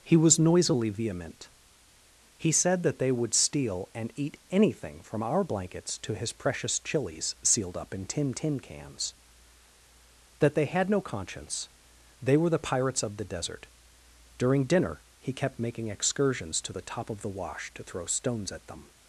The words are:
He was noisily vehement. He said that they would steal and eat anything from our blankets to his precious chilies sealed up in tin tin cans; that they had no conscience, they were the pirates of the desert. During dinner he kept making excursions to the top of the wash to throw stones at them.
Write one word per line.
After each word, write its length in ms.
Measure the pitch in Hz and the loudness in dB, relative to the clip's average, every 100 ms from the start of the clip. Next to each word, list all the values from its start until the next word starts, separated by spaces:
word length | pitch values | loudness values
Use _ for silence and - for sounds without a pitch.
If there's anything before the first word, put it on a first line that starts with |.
He 140 | - 165 | 6 6
was 220 | 160 156 | 8 8
noisily 500 | 160 175 - 139 113 | 8 6 4 2 0
vehement. 600 | 98 110 90 82 - - - - _ _ _ _ _ _ _ | -2 -4 -4 -10 -14 -20 -20 -20 _ _ _ _ _ _ _
He 140 | 160 | 0
said 320 | - 175 185 | 2 4 4
that 140 | 170 - | 2 2
they 140 | 131 | 0
would 220 | 123 117 | 2 2
steal 560 | - - 147 123 90 - | 2 2 2 -2 -4 -6
and 180 | 117 113 | -8 -8
eat 240 | - 143 - - | -6 -8 -8 0
anything 540 | 190 202 104 78 73 | 4 4 2 -12 -14
from 180 | - 110 | -8 -4
our 220 | 113 170 | 0 0
blankets 540 | 196 101 90 90 - - | 0 -4 -6 -10 -10 -10
to 160 | - | -6
his 180 | 104 113 | -6 -6
precious 460 | - 143 - - - | -4 -4 -2 -4 -4
chilies 560 | - 156 104 80 - - | -2 -4 -4 -6 -8 -2
sealed 340 | - - 90 87 | 2 2 0 -8
up 160 | 80 | -8
in 140 | 95 95 | -8 -4
tin 260 | - 143 | -2 -2
tin 240 | 117 156 139 | -2 -2 -4
cans; 560 | - - 143 139 - - - - - - - _ - - - - - - | -6 -16 -16 -10 -10 -10 -20 -20 -20 -20 -20 _ -20 -20 -20 -20 -20 2
that 160 | 147 151 | 2 2
they 80 | |
had 260 | 143 175 190 | 0 0 2
no 100 | 208 | 0
conscience, 680 | - 104 90 - 73 - - - - - - _ | -2 -8 -8 -12 -10 -10 -10 -16 -20 -20 -20 _
they 160 | 120 147 | 2 4
were 140 | 170 | 4
the 80 | 160 | 0
pirates 460 | - 131 131 127 | 0 0 0 -2
of 140 | 113 104 | -4 -6
the 60 | |
desert. 440 | 98 92 - - - - - - - - - - | -8 -6 -8 -10 -18 -20 -20 -20 -20 -20 -20 0
During 280 | 127 139 | 4 4
dinner 380 | 131 175 104 78 _ _ | 4 4 2 -4 _ _
he 120 | - | -8
kept 280 | 131 135 - | -4 -4 -2
making 280 | 117 117 113 | -6 -4 -8
excursions 720 | 98 - - 139 123 82 80 | -2 -2 2 0 0 -4 -6
to 100 | - | -6
the 100 | 92 | -10
top 300 | - - 113 | -8 -8 -6
of 100 | 107 | -6
the 80 | 107 | -6
wash 420 | 95 85 71 - | -6 -8 -8 -12
to 80 | - | -14
throw 240 | 113 92 85 | -10 -8 -4
stones 440 | - 127 117 95 | -2 -2 -4 -6
at 160 | 80 - | -10 -14
them. 220 | 73 - _ | -18 -18 _